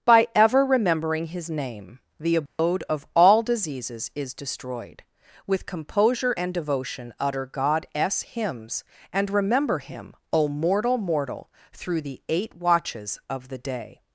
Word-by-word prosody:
By 230 0 +8
ever 225 +6 +7
remembering 165 -11 +2
His 170 0 -7
name 125 - -7 0.2
The 165 +2 +1
abode 165 +3 0
of 150 -2 -2
all 195 +7 +9
diseases 140 - -3
is 140 -3 -5
destroyed. 125 -3 -7 0.4
With 195 -1 -1
composure 220 - +1
and 180 0 -3
devotion 130 -6 -3
utter 135 -1 -2
God 145 +4 0
s 155 +6 +1
hymns, 130 - -5 0.3
And 195 +1 0
remember 205 +8 +2
Him, - - -13 0.2
O 155 -2 +4
mortal 195 +12 +1
mortal, 160 - -3 0.2
through 170 -3 -3
the 140 -3 -9
eight 180 +7 -1
watches 170 -12 0
of 130 -1 -6
the 130 -1 -8
day. 130 -2 -8
160 Hz, 140 wpm, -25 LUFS, 135-195 Hz, 0.4 s, all